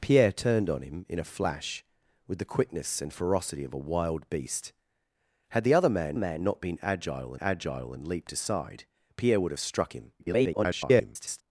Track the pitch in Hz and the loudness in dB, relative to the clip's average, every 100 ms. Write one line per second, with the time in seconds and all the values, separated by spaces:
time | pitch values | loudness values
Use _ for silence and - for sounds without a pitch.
0 | - 139 107 - 123 113 90 69 65 80 | 8 8 8 4 2 2 2 -2 -4 -10
1 | - 85 78 - 92 76 - - _ _ | -6 -6 -6 -2 -2 -2 -8 -10 _ _
2 | _ _ - 92 95 - - 82 73 - | _ _ -10 -8 -2 -2 -2 -2 -4 -4
3 | 73 - 87 95 - 73 67 67 71 85 | -6 -4 0 0 0 -8 -8 -8 -2 -2
4 | 85 80 - 82 64 - - _ _ _ | 0 -4 -4 -8 -4 -8 -8 _ _ _
5 | _ _ _ _ _ 117 113 165 180 95 | _ _ _ _ _ 0 4 4 6 2
6 | 76 76 92 80 95 - 92 85 101 95 | 0 -2 -2 0 -2 -2 -4 -4 -2 -2
7 | 82 65 64 65 98 90 80 65 62 64 | -4 -6 -8 -4 -2 -2 -4 -6 -8 -10
8 | 76 90 - - - 98 71 - - _ | -6 -6 -4 -6 -2 -2 -4 -14 -20 _
9 | _ - 120 104 87 71 - - 85 64 | _ -2 2 4 2 -2 -4 -2 -2 -4
10 | 57 _ - 85 131 92 104 - 127 123 | -16 _ -2 2 2 2 0 0 6 6
11 | 101 - - - _ | 6 -10 -10 -10 _